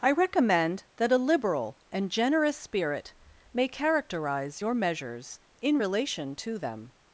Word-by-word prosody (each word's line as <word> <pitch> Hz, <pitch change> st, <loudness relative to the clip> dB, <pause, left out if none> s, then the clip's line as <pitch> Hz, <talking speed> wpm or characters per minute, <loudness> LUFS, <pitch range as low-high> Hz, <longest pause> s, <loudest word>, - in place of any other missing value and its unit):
I 260 Hz, -, +7 dB
recommend 225 Hz, -, +3 dB
that 235 Hz, +2 st, +1 dB
a 255 Hz, -, +8 dB
liberal 315 Hz, +7 st, +1 dB
and 195 Hz, 0 st, -2 dB
generous 295 Hz, -, +3 dB
spirit 170 Hz, -, -4 dB, 0.4 s
may 250 Hz, +1 st, +2 dB
characterize 170 Hz, -, -1 dB
your 225 Hz, +4 st, -1 dB
measures 145 Hz, -, -3 dB, 0.2 s
in 290 Hz, +3 st, +3 dB
relation 195 Hz, -, -1 dB
to 225 Hz, +7 st, -6 dB
them. 110 Hz, -, -8 dB
220 Hz, 135 wpm, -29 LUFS, 160-270 Hz, 0.4 s, a